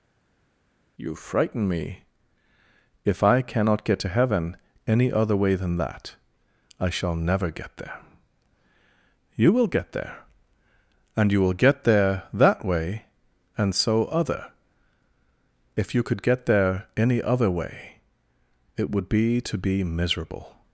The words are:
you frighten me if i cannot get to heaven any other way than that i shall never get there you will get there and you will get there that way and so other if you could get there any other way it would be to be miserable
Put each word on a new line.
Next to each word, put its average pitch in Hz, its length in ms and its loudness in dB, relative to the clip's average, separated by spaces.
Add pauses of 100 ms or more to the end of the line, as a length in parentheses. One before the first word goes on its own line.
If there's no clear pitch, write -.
(1000)
you - 140 -8
frighten 107 560 -2
me 85 360 -6 (1000)
if 98 180 0
i 120 200 4
cannot 107 420 0
get 101 160 0
to 95 100 -6
heaven 92 460 0 (320)
any 120 240 2
other 107 240 2
way 98 200 4
than 90 200 -2
that - 400 -6 (640)
i 90 100 0
shall 85 280 -2
never 87 340 0
get - 240 -14
there - 260 -14 (1300)
you 113 160 6
will 240 160 2
get - 240 -2
there - 320 -10 (920)
and 104 160 4
you 101 80 4
will 92 120 2
get 127 300 2
there 98 480 2
that 143 320 2
way 90 440 -4 (500)
and 98 180 0
so 110 300 0
other - 480 -4 (1200)
if - 180 -4
you 120 80 2
could 110 220 -4
get 123 220 0
there 95 500 2
any 120 260 0
other 123 300 0
way - 480 -8 (800)
it 107 140 -2
would 98 180 -2
be 113 320 2
to - 160 -6
be 95 260 0
miserable 85 720 -4 (180)